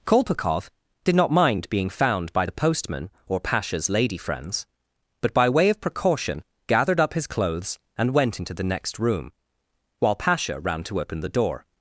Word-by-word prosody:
Kolpakov 240 Hz, +4 st, +2 dB, 0.3 s
did 185 Hz, -, +3 dB
not 180 Hz, -4 st, +5 dB
mind 135 Hz, -, +4 dB
being 95 Hz, -3 st, 0 dB
found 95 Hz, -6 st, 0 dB
by 95 Hz, -, +2 dB
the 90 Hz, -, -3 dB
postman 150 Hz, -, -1 dB, 0.2 s
or 95 Hz, -1 st, -1 dB
Pasha's 80 Hz, -, -1 dB
lady 105 Hz, -1 st, +1 dB
friends, -, -, -5 dB, 0.5 s
but -, -, 0 dB
by 125 Hz, 0 st, +6 dB
way 160 Hz, +9 st, +5 dB
of 215 Hz, 0 st, +1 dB
precaution -, -, -1 dB, 0.2 s
gathered 185 Hz, -2 st, +3 dB
up 155 Hz, -1 st, +4 dB
his 160 Hz, -3 st, -2 dB
clothes 90 Hz, +1 st, -3 dB, 0.2 s
and 120 Hz, +3 st, +1 dB
went 135 Hz, -9 st, +2 dB
into 90 Hz, -, -7 dB
the 95 Hz, -, -6 dB
next 95 Hz, +1 st, -3 dB
room, 110 Hz, -8 st, -1 dB, 0.7 s
while 105 Hz, -, +3 dB
Pasha 175 Hz, -, 0 dB
ran 80 Hz, -3 st, -3 dB
to -, -, -3 dB
open 80 Hz, -, -5 dB
the -, -, -5 dB
door. -, -, -1 dB
110 Hz, 180 wpm, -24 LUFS, -, 0.7 s, by